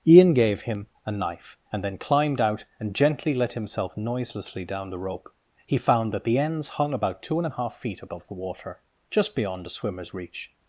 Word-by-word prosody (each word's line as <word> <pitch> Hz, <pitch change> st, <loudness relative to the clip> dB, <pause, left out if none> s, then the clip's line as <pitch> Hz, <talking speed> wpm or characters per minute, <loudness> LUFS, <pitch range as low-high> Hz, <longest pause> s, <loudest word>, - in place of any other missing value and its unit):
Ian 175 Hz, +2 st, +12 dB
gave 110 Hz, -6 st, +4 dB
him 105 Hz, -2 st, -5 dB, 0.2 s
a 110 Hz, -, -3 dB
knife 105 Hz, -1 st, -5 dB, 0.2 s
and 105 Hz, -2 st, -3 dB
then 100 Hz, -1 st, -4 dB
climbed 145 Hz, +1 st, +2 dB
out 110 Hz, -2 st, +2 dB, 0.2 s
and 105 Hz, -2 st, -5 dB
gently 145 Hz, +3 st, +3 dB
let 125 Hz, -2 st, +1 dB
himself 105 Hz, -5 st, -3 dB
noiselessly 115 Hz, -4 st, -3 dB
down 95 Hz, +1 st, -6 dB
the 90 Hz, -, -7 dB
rope. 95 Hz, +1 st, -7 dB, 0.4 s
He -, -, +2 dB
found 115 Hz, -3 st, +3 dB
that -, -, -4 dB
the 115 Hz, +2 st, +3 dB
ends 155 Hz, +1 st, 0 dB
hung 145 Hz, -1 st, -1 dB
about 95 Hz, -7 st, -2 dB
two 160 Hz, -, -1 dB
and 170 Hz, -, 0 dB
a 150 Hz, -, -4 dB
half 120 Hz, -3 st, -4 dB
feet 110 Hz, -7 st, -7 dB
above 85 Hz, 0 st, -11 dB
the -, -, -10 dB
water, 90 Hz, -1 st, -8 dB, 0.3 s
just 210 Hz, 0 st, +3 dB
beyond 95 Hz, -4 st, -3 dB
a 90 Hz, -, -9 dB
swimmer's 90 Hz, -6 st, -4 dB
reach. 90 Hz, -2 st, -9 dB
110 Hz, 210 wpm, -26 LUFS, 95-140 Hz, 0.4 s, Ian